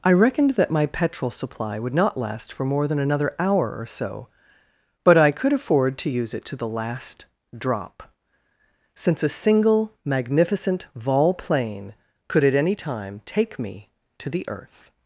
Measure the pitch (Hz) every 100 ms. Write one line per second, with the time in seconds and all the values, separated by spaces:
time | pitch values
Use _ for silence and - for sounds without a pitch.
0 | 185 180 233 277 285 247 - 156 151 -
1 | 170 - 123 - 127 - 107 107 123 143
2 | 185 - 110 110 - - 135 143 147 147
3 | 139 147 147 - 185 196 117 - 113 -
4 | 104 104 113 _ _ _ _ _ _ _
5 | - 165 151 147 269 285 - 151 131 135
6 | 151 123 113 110 - 131 113 113 113 131
7 | - - - _ _ 113 131 110 90 -
8 | - _ _ _ _ _ _ _ _ -
9 | - 160 151 - 214 214 214 220 220 _
10 | 147 135 120 143 175 - - 185 - 120
11 | 113 135 160 180 - 147 113 101 101 -
12 | _ _ _ 160 139 135 165 202 160 117
13 | 98 101 - - 220 - 110 101 - _
14 | _ _ 143 160 - 104 - _ _ _